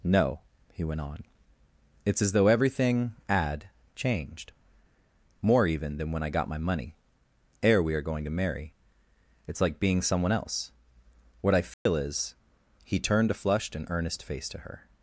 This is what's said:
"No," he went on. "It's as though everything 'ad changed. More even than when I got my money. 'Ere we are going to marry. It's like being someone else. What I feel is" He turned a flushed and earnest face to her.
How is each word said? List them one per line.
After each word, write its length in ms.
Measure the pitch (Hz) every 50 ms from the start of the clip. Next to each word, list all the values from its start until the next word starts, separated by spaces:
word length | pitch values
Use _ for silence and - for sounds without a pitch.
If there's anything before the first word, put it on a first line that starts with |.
| -
"No," 360 | 87 92 95 80 67 65 - _ _ _ _ _ _ -
he 100 | - 82
went 160 | 78 78 78
on. 260 | 73 71 73 - - _ _ _ _ _ _ _ _ _ _ _ _ _ _ _ _
"It's 180 | 104 98 - 107
as 80 | 98
though 160 | 95 107 98
everything 640 | 101 113 113 135 131 - - 131 123 123 120 120 120 107 - _ -
'ad 400 | 101 95 80 73 73 76 - - _ _ _ _ _
changed. 580 | - - 127 117 85 69 - 80 - - - - _ _ _ _ - _ _ _ _ _ _ _ _ _ _ _ _ -
More 240 | 104 120 127 104
even 300 | 85 80 73 76 73 73
than 140 | 76 78 78
when 120 | 80 78 78
I 80 | 76
got 180 | 76 82 - -
my 80 | 78
money. 380 | 78 80 90 92 78 60 - - _ _ _ _ _ _ _ _ _ _ _ _ _
'Ere 220 | - 113 113 98 82
we 100 | 80 78
are 80 | 76
going 220 | 73 80 78 76 76
to 80 | 76
marry. 420 | 78 90 95 90 69 67 78 76 _ _ _ _ _ _ _ _ _ _ _ _ _ _ _
It's 160 | - 85 -
like 180 | 95 87 76 -
being 220 | 101 95 92 90
someone 300 | 87 - 95 90 90 90
else. 400 | 113 107 - - - - - - _ _ _ _ _ - _ - _ - _ - _ -
What 120 | - 98 95
I 80 | 90
feel 340 | 87 - - _ _ 104 85
is" 380 | 76 69 73 71 - - - - _ _ _ _ _ _ _ _ _ -
He 160 | - 104 90
turned 300 | - - 104 107 113 110
a 60 | 98
flushed 420 | - - 98 98 107 - - -
and 160 | 80 - -
earnest 320 | 85 85 82 82 - - -
face 240 | - 73 - -
to 120 | - - -
her. 280 | - - - - - _ _ _